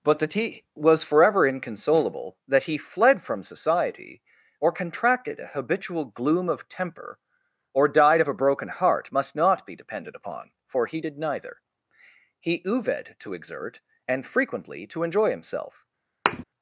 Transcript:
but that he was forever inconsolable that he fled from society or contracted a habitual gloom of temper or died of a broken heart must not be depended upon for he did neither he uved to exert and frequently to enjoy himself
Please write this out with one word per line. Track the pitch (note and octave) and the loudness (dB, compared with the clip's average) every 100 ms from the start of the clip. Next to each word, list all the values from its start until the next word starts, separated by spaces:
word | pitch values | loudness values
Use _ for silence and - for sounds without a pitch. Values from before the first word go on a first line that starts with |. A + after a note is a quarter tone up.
but | D3 D3+ | 2 2
that | D3+ | 0
he | G#3 A#3 - _ | -2 -4 -8 _
was | - D3+ D#3 | 2 4 4
forever | - D3+ F#3 G3+ | 4 6 6 6
inconsolable | C#3 C3 - G#2 - D#3+ A2+ D2 D#2 _ _ | 2 0 -8 -6 2 2 2 -4 -12 _ _
that | C3+ | 2
he | - D3+ | 2 -6
fled | - F3+ A#3+ A#3 | -6 4 4 4
from | - G#2+ | -2 -6
society | - - D3+ F3 B2 - - - _ _ _ _ | -6 -4 0 2 0 -4 -18 -20 _ _ _ _
or | D#3+ | 0
contracted | E3 F3 - A#3+ B3 - - | 0 -8 0 0 0 -4 -10
a | - | -8
habitual | D3 C3 G3 - E3+ | -8 -4 -4 -4 -6
gloom | C3+ - C3 E3+ F3+ | -6 -2 2 2 0
of | C3+ - | -4 -6
temper | - F3 - - - _ _ _ _ _ | -8 -8 -8 -16 -18 _ _ _ _ _
or | C3+ D3 | 2 4
died | D3 D3 E3 | 6 6 6
of | D3 | 2
a | |
broken | G#2+ C3+ C#3 F#2+ | 2 2 0 -6
heart | - F3+ E2 - | 0 2 2 -2
must | C3+ C3+ | -4 -2
not | D3 F3+ F3+ | 0 2 2
be | - | -4
depended | E2+ - G#2 D#2+ | -16 -10 -10 -10
upon | - G2 C2 - _ _ | -12 -12 -12 -14 _ _
for | C3 | -2
he | A#2 D#3+ | -2 -4
did | D3+ C#3+ | -6 -6
neither | D#3 A#2+ - - _ _ _ _ - _ _ _ | -6 -6 -10 -18 _ _ _ _ -20 _ _ _
he | E3 F3 | -4 -4
uved | F#3 B3 F3 D#2+ - _ | -2 -2 -2 -4 -8 _
to | G#2+ | -12
exert | F2+ - D2 F#2+ - _ _ - | -10 -10 -10 -10 -12 _ _ -6
and | C3 B2 | -6 -2
frequently | B3 C4+ A2+ - C#2+ G2+ | -4 -2 -6 -10 -14 -12
to | D#3+ | -6
enjoy | E3+ F#3 G#3+ | -2 0 0
himself | F#2 - D#2 - _ _ _ _ _ - - - _ | -2 -6 -8 -8 _ _ _ _ _ -2 -2 -14 _